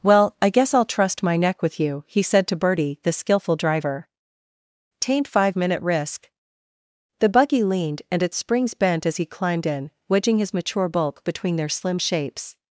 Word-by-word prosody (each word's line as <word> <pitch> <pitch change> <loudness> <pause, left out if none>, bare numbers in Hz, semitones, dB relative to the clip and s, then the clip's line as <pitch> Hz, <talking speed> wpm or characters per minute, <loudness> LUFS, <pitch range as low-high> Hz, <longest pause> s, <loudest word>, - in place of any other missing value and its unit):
"Well, 205 +1 +6
I 200 - +5
guess 260 +6 +3
I'll 250 -3 +5
trust 195 -3 0
my 170 -3 +1
neck 180 +2 +1
with 165 -1 -2
you," 145 -2 -2
he 200 - 0
said 195 0 +3
to 190 - -1
Bertie, 160 -5 0
the 170 - +1
skillful 195 -1 +1
driver; 155 -2 -2 0.9
"'tain't 275 +2 0
five 195 -6 +1
minute' 180 -1 0
risk." 165 -4 -3 0.9
The 220 - +5
buggy 255 +2 +4
leaned, 175 -6 -2
and 180 0 0
its 175 -1 -1
springs 240 0 -1
bent 175 -5 +1
as 165 -2 -1
he 175 - -3
climbed 170 0 -3
in, 145 -1 -4 0.2
wedging 200 +3 +3
his 200 -3 -3
mature 185 +1 -1
bulk 160 -4 -3
between 170 0 -3
their 155 -2 -2
slim 180 +4 -2
shapes. 160 -7 -3
180 Hz, 185 wpm, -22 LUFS, 160-200 Hz, 0.9 s, Well